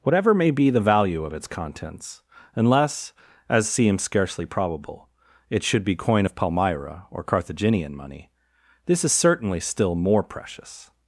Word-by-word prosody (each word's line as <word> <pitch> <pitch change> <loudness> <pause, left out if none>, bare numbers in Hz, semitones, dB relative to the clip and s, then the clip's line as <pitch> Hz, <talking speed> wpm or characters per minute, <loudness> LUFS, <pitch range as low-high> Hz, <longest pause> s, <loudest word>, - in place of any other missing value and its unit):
Whatever 200 +6 +4
may 170 -5 +3
be 140 -2 +3
the 120 -2 +2
value 100 -6 +2
of 80 -1 -9
its 75 - -10
contents, - - -12 0.3
unless, 135 +6 +1 0.3
as 110 -2 +2
seems 105 -4 +2
scarcely 95 -5 -2
probable, 85 -6 -7 0.4
it - - -1
should - - 0
be 100 - 0
coin 105 +2 +1
of 95 - -3
Palmyra 85 -6 -3
or - - -9
Carthaginian 105 -9 -2
money, 70 -1 -17 0.5
this 175 0 +1
is 160 - +2
certainly 115 - +3
still 85 - -1
more 95 +4 +2
precious. - - -16
105 Hz, 150 wpm, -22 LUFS, 85-125 Hz, 0.5 s, Whatever